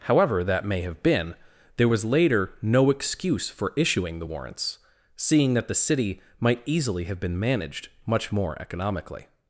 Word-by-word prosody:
However 90 - +4
that 95 +1 0
may 95 -3 -2
have 85 -4 -9
been, 85 +1 +2 0.4
there 120 0 +5
was 115 -2 +2
later 120 - +3
no 130 +5 +5
excuse 150 +5 -1
for - - -5
issuing 95 - +1
the 85 - -8
warrants, 80 -1 -6 0.4
seeing 145 -5 +4
that 115 - 0
the - - -3
city 115 -12 +1 0.2
might 120 0 +2
easily 125 - -1
have 90 +1 -7
been 90 0 -4
managed 110 - -2 0.2
much - - -1
more 100 -2 -2
economically. 95 +2 -7
105 Hz, 165 wpm, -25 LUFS, 90-130 Hz, 0.4 s, there